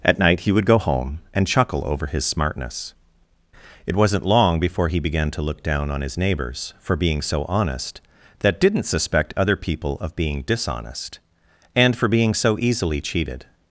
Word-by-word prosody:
At - - +4
night 85 0 +5
he 100 - +1
would 105 +1 +3
go 115 +2 +7
home 70 - -2
and 95 -1 +2
chuckle 95 - +2
over 75 0 -3
his - - -3
smartness. 70 -4 -3 0.9
It - - -3
wasn't 105 -2 +3
long 100 -5 +5
before 90 0 0
he 90 +1 0
began 80 -2 -1
to - - -6
look 75 0 -5
down 75 -2 -2
on 70 0 -4
his 70 +2 -7
neighbors 85 -10 -2
for - - -1
being 80 -3 0
so - - -2
honest 65 - -3 0.4
that - - +2
didn't - - +4
suspect - - 0
other - - +3
people 70 -1 -5
of 80 - -7
being 75 -5 -3
dishonest, 115 0 -4 0.6
and 125 0 +6
for 120 - +1
being 115 0 +3
so 110 0 +2
easily 95 -12 0
cheated. 65 -6 -4
85 Hz, 180 wpm, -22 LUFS, 75-105 Hz, 0.9 s, go